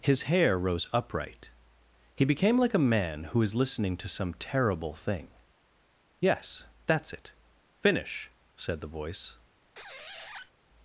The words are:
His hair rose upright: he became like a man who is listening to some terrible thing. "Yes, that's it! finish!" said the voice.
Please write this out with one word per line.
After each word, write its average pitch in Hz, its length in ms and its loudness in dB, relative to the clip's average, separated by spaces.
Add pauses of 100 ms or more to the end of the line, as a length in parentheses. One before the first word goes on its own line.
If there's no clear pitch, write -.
His 139 220 4
hair 143 340 4
rose 90 340 0
upright: - 600 -4 (640)
he 139 100 4
became 185 320 4
like 247 160 4
a 139 160 4
man 82 360 0
who 117 180 2
is 101 100 0
listening 107 440 0
to - 120 -8
some 90 240 -2
terrible 90 640 -2
thing. 82 340 -6 (920)
"Yes, - 460 -2 (220)
that's - 260 0
it! - 220 -16 (480)
finish!" - 500 -2 (240)
said 82 260 -6
the 78 140 -10
voice. 78 440 -8 (1500)